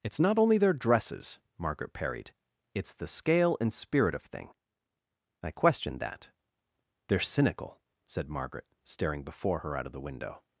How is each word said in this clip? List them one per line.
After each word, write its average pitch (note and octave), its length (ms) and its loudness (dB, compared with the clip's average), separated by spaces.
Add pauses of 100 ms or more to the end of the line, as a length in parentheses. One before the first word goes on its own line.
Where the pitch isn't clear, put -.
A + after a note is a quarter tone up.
"It's - 160 -4
not G3+ 200 4
only A3 180 6
their F#3+ 160 6
dresses," - 640 0 (180)
Margaret D2+ 360 -4
parried. A#1+ 400 -6 (400)
"It's - 200 -4
the E2+ 140 -8
scale E3+ 540 2
and A2+ 100 0
spirit G2+ 440 0
of C#2+ 80 -8
thing." - 280 -14 (920)
I E2 80 -6
questioned D#2 480 0
that. - 300 -8 (800)
"They're F#2+ 120 2
cynical," - 600 0 (240)
said C#2 240 -4
Margaret, C2+ 360 -6 (180)
staring D2+ 400 -4
before E2+ 360 -2
her D2+ 180 -4
out C2 80 -4
of C2+ 60 -10
the C2+ 100 -10
window. C#2 420 -10 (160)